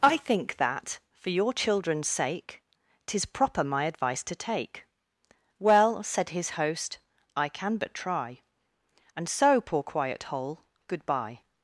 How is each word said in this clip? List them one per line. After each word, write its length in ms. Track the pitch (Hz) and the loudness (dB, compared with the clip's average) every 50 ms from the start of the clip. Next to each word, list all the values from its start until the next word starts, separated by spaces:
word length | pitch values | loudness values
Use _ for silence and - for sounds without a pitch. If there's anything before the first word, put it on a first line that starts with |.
| 269 | 6
I 140 | 285 330 | 6 4
think 400 | 311 - - 233 190 - - - | 2 0 0 0 0 0 -6 -2
that, 400 | - 139 120 131 - - - - - _ _ | 0 0 0 0 -4 -8 -10 -12 -12 _ _
for 180 | _ _ - 190 | _ _ -6 -2
your 240 | 175 180 202 240 247 | 0 0 0 0 0
children's 560 | - - 220 208 202 175 165 156 151 151 - | 0 0 2 0 2 0 0 -2 -2 -2 -2
sake, 540 | - - 147 131 165 180 _ - - - _ _ _ _ _ _ _ _ _ | -2 0 -2 -2 -4 -6 _ -16 -20 -20 _ _ _ _ _ _ _ _ _
'Tis 200 | - - 196 - | -6 -4 -4 -4
proper 380 | - - - 269 269 - - 147 | -4 0 0 0 2 2 -2 -2
my 220 | 139 139 139 147 | 0 0 0 -2
advice 380 | 160 156 _ 135 123 127 - - | -2 -2 _ -2 -2 -2 -4 -6
to 120 | - 175 | -8 -10
take."'' 500 | _ - 233 226 165 110 - - - - _ _ _ _ _ _ _ _ _ - _ _ _ _ _ | _ -6 -4 -4 -4 -4 -6 -12 -20 -20 _ _ _ _ _ _ _ _ _ -20 _ _ _ _ _
Well," 420 | 190 214 214 208 214 226 226 196 | 6 8 8 8 8 6 2 -2
said 280 | 208 - - 208 180 - | -6 -2 -2 -2 -2 -2
his 280 | 156 175 170 - - | -4 -4 -4 -4 -2
host," 400 | 170 156 151 160 160 - - - - _ _ _ _ _ _ _ | 0 0 0 0 -4 -6 -8 -10 -14 _ _ _ _ _ _ _
I 140 | 139 147 147 | -2 -2 -2
can 260 | - - 185 202 220 | -4 -6 -4 -4 -2
but 180 | 202 - - _ | -2 -4 -6 _
try, 460 | - - 185 180 156 123 117 127 - _ _ _ _ _ _ _ _ _ _ _ _ _ _ _ | -8 -6 -4 -2 -2 -4 -6 -10 -16 _ _ _ _ _ _ _ _ _ _ _ _ _ _ _
And 140 | 160 170 - | -8 -6 -6
so, 320 | - - 277 285 277 240 | 0 4 6 6 6 4
poor 220 | - - 170 147 | 2 0 -2 -2
quiet 500 | - - - 156 139 131 - - - - | -2 -2 -4 -2 -2 -2 -4 -8 -8 -8
hole, 280 | 147 135 131 139 156 - _ _ _ _ _ - | -6 -6 -6 -6 -8 -10 _ _ _ _ _ -8
good 160 | 185 156 _ | -8 -6 _
bye!" 360 | - 143 131 113 107 120 - _ _ _ _ | -2 -2 -2 -2 -6 -10 -16 _ _ _ _